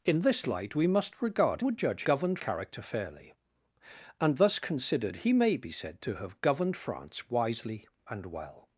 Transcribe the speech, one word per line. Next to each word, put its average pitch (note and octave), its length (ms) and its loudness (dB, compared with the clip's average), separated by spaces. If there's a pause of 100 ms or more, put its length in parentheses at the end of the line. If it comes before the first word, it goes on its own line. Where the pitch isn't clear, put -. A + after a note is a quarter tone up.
In E3 180 4
this A3+ 260 2
light G2+ 280 -4
we D#3 120 2
must F#3+ 340 0
regard F3+ 420 2
would A#3+ 180 -2
judge A#2+ 280 -2
governed E3+ 340 2
character G2 440 -6
fairly; D#2+ 540 -8 (840)
and D#3 180 4
thus G3 220 6
considered, B2 580 -2
he A#3+ 160 2
may A#3 240 4
be E2 140 -8
said - 300 -10
to G#2 140 -4
have F#2 260 -10
governed E3 340 2
France - 540 -10
wisely A2+ 580 -2 (220)
and G2 180 -8
well. D2+ 400 -12 (100)